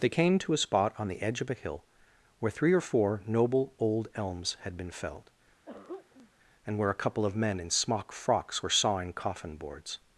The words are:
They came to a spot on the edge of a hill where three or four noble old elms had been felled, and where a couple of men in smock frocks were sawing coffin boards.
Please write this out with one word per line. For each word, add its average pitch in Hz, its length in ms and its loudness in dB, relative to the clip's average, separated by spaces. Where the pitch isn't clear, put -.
They 123 80 2
came 180 300 4
to 170 140 -2
a 151 40 2
spot 104 400 2
on 107 120 -4
the 90 120 -6
edge 113 200 -2
of 131 100 -4
a 120 100 -6
hill 76 240 -8
where 110 120 0
three 165 220 2
or 185 80 4
four 104 460 2
noble 120 500 4
old 110 380 2
elms 92 460 -4
had 90 140 -8
been 90 140 -8
felled, - 400 -10
and 104 140 -2
where 101 120 4
a - 120 -2
couple - 220 0
of 98 100 0
men 107 240 0
in 85 120 -8
smock - 420 0
frocks - 520 0
were 90 80 -4
sawing 92 440 2
coffin 87 420 -6
boards. 73 420 -12